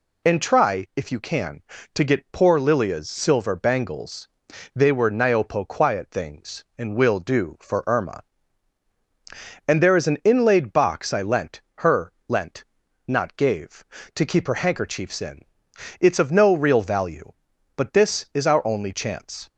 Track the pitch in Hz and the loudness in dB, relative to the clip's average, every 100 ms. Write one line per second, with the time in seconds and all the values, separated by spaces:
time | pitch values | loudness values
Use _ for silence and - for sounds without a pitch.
0 | _ _ 170 170 - 254 143 95 95 - | _ _ 0 0 2 2 2 0 -6 -10
1 | - 120 - 147 85 73 _ - - - | -8 -10 -4 -4 -4 -10 _ -20 -12 -4
2 | 143 139 _ - 185 160 135 151 104 80 | 0 0 _ 2 4 4 2 2 0 -4
3 | 78 - - 135 107 92 117 127 117 73 | -8 -6 0 0 0 -2 0 -2 -4 -10
4 | 58 - - _ _ - - 123 139 131 | -12 -16 -20 _ _ -20 -16 2 2 4
5 | 113 104 127 117 107 107 95 - 151 101 | 0 2 0 0 0 -6 -6 0 0 0
6 | - 98 80 73 - - _ - 113 104 | -6 -8 -8 -12 -18 -18 _ -10 -6 2
7 | 127 98 90 131 85 - - 101 - 120 | 2 2 0 -2 -2 -10 -6 -4 0 -2
8 | 90 - _ _ _ _ _ _ _ _ | -2 -12 _ _ _ _ _ _ _ _
9 | _ _ - - - - - 156 175 185 | _ _ -20 -20 -20 -8 0 4 4 4
10 | 156 147 208 254 233 190 120 151 117 78 | 0 2 2 4 4 2 2 0 0 -2
11 | - 110 98 120 80 - _ - 165 123 | -6 -6 -2 -4 -4 -18 _ -2 0 0
12 | 82 _ - 117 82 - _ _ _ _ | -4 _ -4 -4 -4 -16 _ _ _ _
13 | - 127 87 - 139 87 90 - _ - | -4 -4 -4 -2 -2 -2 -8 -20 _ -20
14 | - - 156 175 - 120 180 170 101 - | -18 -6 -2 0 -2 -2 -2 -4 -8 -8
15 | 92 - 85 71 _ _ _ - - - | -10 -10 -10 -12 _ _ _ -20 -20 2
16 | 180 175 143 180 208 170 147 123 95 98 | 2 4 0 4 4 4 2 2 0 -4
17 | 92 78 - _ _ _ _ - 135 196 | -4 -10 -18 _ _ _ _ -6 0 2
18 | 208 - - 143 147 151 113 107 101 - | 2 0 -6 -2 2 2 0 -4 -4 -6
19 | 110 92 - - - | -8 -8 -12 -20 -18